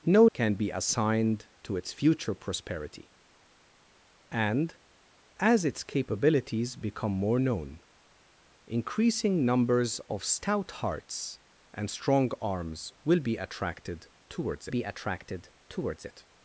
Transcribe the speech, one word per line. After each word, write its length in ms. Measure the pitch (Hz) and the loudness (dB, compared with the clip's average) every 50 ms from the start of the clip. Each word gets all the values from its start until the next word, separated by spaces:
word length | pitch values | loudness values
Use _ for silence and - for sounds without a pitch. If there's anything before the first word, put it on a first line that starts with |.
| - | 4
No 200 | 160 185 208 233 226 - | 6 8 10 8 8 8
can 220 | - 117 107 104 | 4 0 0 2
be 160 | 95 107 95 | 2 0 -2
assigned 760 | 78 95 - - - 117 107 107 110 110 113 110 110 104 - - _ _ | -2 -2 -2 -2 0 2 2 4 4 4 2 2 0 -2 -6 -20 _ _
to 140 | - - 104 | -6 -4 -4
its 180 | 90 - - - | -4 -4 -6 -8
future 400 | - 139 156 160 156 - - 98 | 2 2 2 2 2 -2 -6 -6
prosperity, 760 | - - - 92 - - - 92 80 76 73 - - - _ _ _ _ _ _ _ _ _ _ _ _ _ _ _ _ _ _ _ _ _ _ _ _ _ | -4 -6 -6 -6 -6 -6 -8 -8 -6 -6 -10 -12 -16 -20 _ _ _ _ _ _ _ _ _ _ _ _ _ _ _ _ _ _ _ _ _ _ _ _ _
and, 440 | - 117 110 104 107 135 160 165 - - _ _ _ _ _ _ _ _ _ _ _ - | -2 0 0 2 2 0 0 -2 -6 -16 _ _ _ _ _ _ _ _ _ _ _ 0
as 240 | 190 220 240 214 170 | 2 4 4 4 2
its 200 | 143 - - - | 0 -2 -4 -14
capabilities 920 | - - 139 131 - 117 98 120 156 160 135 - - 117 110 117 123 - | -4 -2 -2 -2 0 -2 2 4 4 4 4 0 0 -2 -2 -2 -4 -6
become 360 | - - 104 - - - 107 | -6 -6 -6 -6 -4 -2 -2
more 260 | 98 95 98 104 117 | 0 0 0 2 2
known, 440 | 127 131 131 117 90 76 69 73 - - _ _ _ _ _ _ _ _ _ _ _ _ _ _ _ _ | 2 2 0 0 -2 -4 -8 -12 -16 -20 _ _ _ _ _ _ _ _ _ _ _ _ _ _ _ _
increasing 800 | - 117 120 110 - - - 226 240 220 - - 208 190 170 131 | -4 -4 -4 -4 -2 0 2 2 2 2 2 0 2 2 4 2
numbers 540 | 117 123 127 120 120 123 123 123 117 - - - - | 4 4 4 4 4 4 2 2 0 -4 -8 -6 -6
of 140 | 110 98 - | -8 -6 -2
stout 480 | - - - - 196 208 208 185 - | -4 -4 -2 0 0 0 0 -2 -6
hearts 680 | - - - 101 78 - - - - - - - - - _ _ _ _ _ _ | -8 -4 -4 -4 -4 -4 -8 -10 -10 -10 -10 -12 -14 -18 _ _ _ _ _ _
and 200 | - - 104 98 | -8 -6 -6 -6
strong 400 | - - - - 135 135 135 120 - - | -6 -4 0 2 4 4 4 2 -2 -4
arms 500 | 110 104 95 90 85 80 80 - - - - _ _ | -4 -4 -2 -2 -4 -6 -8 -10 -12 -16 -18 _ _
will 160 | 147 175 175 | 0 0 2
be 180 | 135 120 113 | 2 -2 -4
attracted 720 | - 92 - - - 98 87 85 - _ - 87 85 - - _ _ _ _ | -4 -6 -10 -6 -4 -4 -4 -4 -6 _ -10 -10 -10 -12 -20 _ _ _ _
towards 380 | - - 151 101 76 - - | -8 -6 -4 -4 -4 -6 -6
be 160 | - 123 120 104 | -4 -4 -4 -4
attracted 640 | 101 - - - 107 92 87 - - 98 87 - - _ _ _ _ | -4 -8 -6 -6 -6 -6 -6 -8 -10 -12 -12 -12 -16 _ _ _ _
towards 360 | - - 147 98 80 - - | -8 -6 -4 -4 -6 -6 -12
it. 220 | - _ - - _ _ _ | -16 _ -16 -20 _ _ _